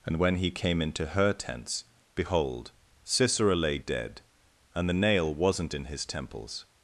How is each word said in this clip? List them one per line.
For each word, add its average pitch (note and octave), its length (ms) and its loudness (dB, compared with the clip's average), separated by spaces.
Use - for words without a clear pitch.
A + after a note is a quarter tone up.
And D#2+ 120 0
when F2+ 200 4
he F2+ 140 0
came E2+ 300 0
into D#2 260 -2
her G2 260 2
tents, - 520 -8
behold, D2 560 0
Sisera A2 520 4
lay D#2 240 2
dead, A#1+ 440 -6
and F2 140 0
the F2+ 40 2
nail F#2 420 4
wasn't F2 400 0
in C#2+ 120 -6
his C#2 200 -8
temples. A#1+ 600 -10